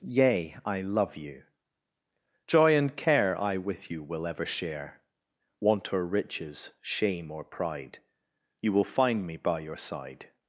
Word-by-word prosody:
Yea, 120 - +3
I 100 -2 -2
love 100 -2 -1
you! 75 -3 -13 1.0
joy 160 -1 +7
and 140 -2 +2
care 140 - +3
I 100 -2 -1
with 95 -1 -7
you 80 -2 -6
will 80 +2 -6
ever 85 -3 -4
share, 75 -5 -2 0.6
Want 105 -2 +2
or 90 -2 -1
riches, 80 -6 -3
shame 90 -6 0
or 75 -1 -9
pride, - - -7 0.6
You 110 - +1
will 100 0 +4
find 115 -8 +1
me 80 - -8
by 85 0 -1
your 80 0 -10
side. 65 -3 -4
95 Hz, 150 wpm, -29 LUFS, 80-105 Hz, 1.0 s, joy